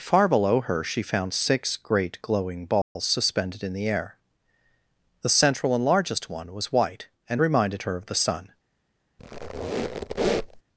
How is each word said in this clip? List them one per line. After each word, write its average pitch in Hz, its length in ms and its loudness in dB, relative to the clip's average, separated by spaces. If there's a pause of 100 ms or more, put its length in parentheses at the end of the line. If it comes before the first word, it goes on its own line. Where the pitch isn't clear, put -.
Far 196 260 6
below 113 340 6
her 85 220 -2
she - 200 -4
found 95 280 -2
six - 460 -2
great 95 460 0
glowing 92 420 -2
balls 98 400 -2
suspended 95 580 -2
in 95 100 -6
the 101 140 -2
air. 101 300 -4 (1040)
The - 80 -2
central 135 460 2
and 120 100 0
largest 170 420 0
one 85 260 -10
was 101 180 -8
white, 98 360 0 (220)
and 120 100 -2
reminded 120 440 2
her 90 160 -2
of 95 80 -10
the - 100 -6
sun. 90 380 -2 (2250)